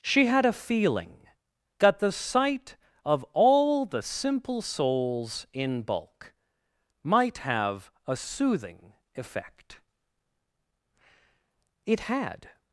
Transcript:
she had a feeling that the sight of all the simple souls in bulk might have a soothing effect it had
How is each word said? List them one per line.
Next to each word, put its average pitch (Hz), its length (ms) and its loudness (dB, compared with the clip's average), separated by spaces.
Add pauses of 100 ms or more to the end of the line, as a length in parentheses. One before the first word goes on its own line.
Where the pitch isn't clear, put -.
she - 240 2
had 254 200 2
a 233 80 4
feeling 160 720 -2 (520)
that 202 200 6
the 202 120 0
sight 269 640 -2 (300)
of 147 280 0
all 277 520 4
the 127 180 -4
simple 254 580 -4
souls 127 920 -2
in 131 300 -4
bulk 95 500 -8 (720)
might 226 360 0
have 104 520 -2 (160)
a 131 80 -2
soothing 104 760 -4 (220)
effect - 640 -12 (2000)
it 220 160 0
had 226 480 -6 (240)